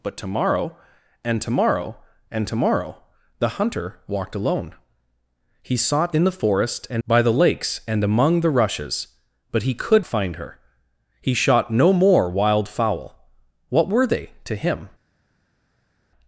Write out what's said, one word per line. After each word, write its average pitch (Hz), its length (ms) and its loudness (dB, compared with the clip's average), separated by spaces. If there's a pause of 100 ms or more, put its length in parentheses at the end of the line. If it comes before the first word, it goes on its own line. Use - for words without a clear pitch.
"But 101 140 -6
tomorrow, 113 600 -2 (460)
and 117 180 -2
tomorrow, 120 560 -2 (340)
and 110 160 -2
tomorrow 117 500 -2 (420)
the 117 220 -2
hunter 98 460 -4
walked 98 260 -4
alone. 107 400 -4 (880)
He 127 140 -2
sought 156 380 0
in 160 100 4
the 185 160 0
forest 107 500 0
and 117 160 -4
by 117 160 4
the 117 100 2
lakes 143 560 0
and 107 160 0
among 135 380 2
the 165 80 0
rushes, 104 580 -2 (440)
but 110 100 0
he 123 120 -2
could 214 320 2
find 95 320 -2
her. - 220 -14 (640)
He 127 120 0
shot 120 380 2
no 139 220 4
more 175 360 4
wild 104 380 2
fowl; 95 640 -4 (400)
what 160 200 0
were 240 180 2
they 80 240 -4 (140)
to 107 100 -4
him? 101 340 -6 (1400)